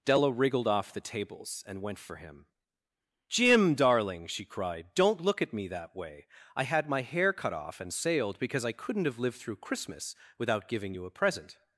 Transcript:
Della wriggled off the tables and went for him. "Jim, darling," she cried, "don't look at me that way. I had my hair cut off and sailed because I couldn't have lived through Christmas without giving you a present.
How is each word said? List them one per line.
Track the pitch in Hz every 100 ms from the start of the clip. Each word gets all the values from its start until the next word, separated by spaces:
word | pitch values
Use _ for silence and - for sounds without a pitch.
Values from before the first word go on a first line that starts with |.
Della | - 139 143
wriggled | 120 135 123 113
off | 104 -
the | 104
tables | - 110 101 90 - - -
and | 98
went | 104 95
for | -
him. | 80 82 73 76 _ _ _ _ _ _ _ _
"Jim, | - 247 240 185
darling," | 143 131 120 101 87 85
she | -
cried, | 98 - 90 82 82
"don't | - 196 160
look | 175 -
at | 170
me | 107 95
that | 90 82
way. | 95 82 73 _ - -
I | -
had | 131 156 151
my | 135
hair | 120 165 196
cut | 190 117
off | 82 73 -
and | 90
sailed | - 165 160 104 98
because | 123 135
I | 117
couldn't | - - 208
have | 156 117
lived | 123 120
through | - 104
Christmas | - 131 - 73 - - - _
without | 117 107 -
giving | 113 98
you | 92
a | 90
present. | - 196 - - - _